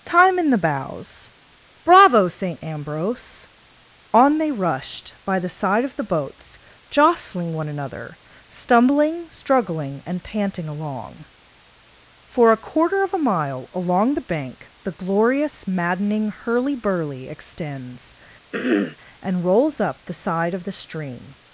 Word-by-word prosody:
"Time 360 +1 +6
in 325 -4 +2
the 245 - +5
bows!" 150 -8 -4 0.5
"Bravo, 355 - +9
Saint 175 0 -6
Ambrose!" 155 +8 -6 0.7
On 280 +7 +7
they 310 -1 0
rushed 170 - -4
by 190 -1 0
the 180 -1 -3
side 205 +6 0
of 280 - -8
the 280 - -4
boats, 165 -9 -4 0.3
jostling 290 - +2
one 155 -1 -4
another, 145 -2 -8 0.3
stumbling, 295 +7 +3
struggling, 165 - -1
and 175 +1 -6
panting 200 -5 -4
along. 150 -3 -9 1.0
For 235 -3 +5
a 220 - +4
quarter 335 - 0
of 390 - -3
a 385 - -1
mile 150 - -1
along 185 +9 +1
the 330 - -5
bank 145 -8 -7
the 195 - -3
glorious, 225 - 0
maddening 195 +4 -1
hurly 245 +6 -1
burly 165 - -4
extends, 135 -5 -6 1.1
and 180 -2 -3
rolls 240 +10 +3
up 205 - -3
the 180 - -9
side 165 +1 -1
of 190 -2 -6
the 200 - -6
stream. 150 -9 -10
190 Hz, 130 wpm, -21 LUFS, 160-260 Hz, 1.1 s, Bravo